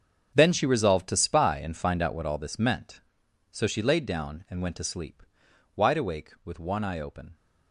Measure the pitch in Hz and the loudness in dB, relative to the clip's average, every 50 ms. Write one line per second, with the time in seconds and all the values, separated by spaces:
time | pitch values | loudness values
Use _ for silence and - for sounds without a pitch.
0 | _ _ _ _ _ _ _ 139 151 175 175 - - 135 127 113 107 104 95 92 | _ _ _ _ _ _ _ 6 6 6 6 2 2 2 2 4 6 6 6 4
1 | - - 104 - - - - 151 139 95 73 71 73 82 80 - - 90 90 87 | 2 -2 0 0 0 2 4 4 4 4 0 -2 -6 -8 -6 -2 0 0 0 2
2 | 85 73 53 80 80 78 76 73 76 73 - - 107 127 104 71 - - - - | 0 -2 -2 -4 -4 -4 -4 -4 -6 -8 -4 -2 0 0 0 -2 -8 -18 -20 -20
3 | _ _ _ _ _ _ _ _ _ _ _ - 117 104 - 110 104 127 156 175 | _ _ _ _ _ _ _ _ _ _ _ -2 -2 -2 0 0 0 2 0 0
4 | 139 101 90 80 76 71 76 80 - _ 95 90 90 90 82 - 85 - - 90 | 0 -4 -4 -4 -4 -6 -10 -12 -12 _ -6 -4 -4 -4 -4 -6 -8 -8 -6 -8
5 | 80 69 _ _ - _ _ _ _ _ _ _ _ _ _ - 104 120 151 160 | -10 -10 _ _ -20 _ _ _ _ _ _ _ _ _ _ 2 2 2 2 0
6 | 127 92 80 78 - - - _ _ 90 82 - 80 87 98 107 107 98 90 80 | -2 -4 -6 -8 -12 -16 -20 _ _ -14 -12 -8 -6 -4 -4 -4 -4 -4 -6 -6
7 | 73 71 _ 69 69 82 85 _ _ _ _ _ _ _ | -8 -10 _ -16 -18 -18 -20 _ _ _ _ _ _ _